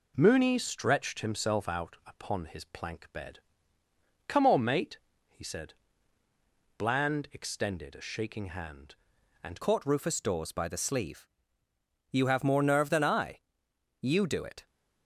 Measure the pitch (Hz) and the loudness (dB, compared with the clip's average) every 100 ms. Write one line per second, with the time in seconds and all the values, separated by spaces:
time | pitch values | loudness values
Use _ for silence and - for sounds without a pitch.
0 | _ - 175 262 254 247 - - 110 139 | _ 6 8 8 4 2 -2 -2 2 2
1 | - - 110 107 110 107 - 87 85 - | 0 -6 -6 -2 0 0 0 -4 -6 -12
2 | - - - 101 82 80 - - 85 82 | -20 -18 -6 -6 -6 -12 -16 -10 -10 -10
3 | - 80 67 - _ _ _ _ _ _ | -12 -12 -12 -16 _ _ _ _ _ _
4 | _ _ - 285 269 175 113 147 - - | _ _ -2 4 6 4 4 0 -2 -12
5 | _ _ _ _ - 87 76 - _ _ | _ _ _ _ -12 -10 -12 -18 _ _
6 | _ _ _ _ _ _ _ _ 107 131 | _ _ _ _ _ _ _ _ 0 2
7 | 147 151 139 - - - 104 90 71 - | 0 -2 -6 -12 -12 -4 -4 -4 -10 -14
8 | - - 110 113 95 90 80 71 69 - | -10 -6 -6 -6 -8 -8 -10 -12 -20 -20
9 | _ _ _ _ 82 92 - 214 139 143 | _ _ _ _ -12 -6 -2 0 2 0
10 | 170 - 110 85 80 - 85 90 - 135 | 0 -4 -2 -2 -4 -6 -6 -4 -2 -2
11 | 82 - _ _ _ _ _ _ _ _ | -4 -10 _ _ _ _ _ _ _ _
12 | _ 131 131 131 139 139 143 143 147 160 | _ 0 2 2 2 2 4 2 2 2
13 | 147 214 95 - _ _ _ _ _ _ | 2 0 -2 -10 _ _ _ _ _ _
14 | 123 175 180 87 67 - _ _ _ _ | 0 2 2 -2 -6 -14 _ _ _ _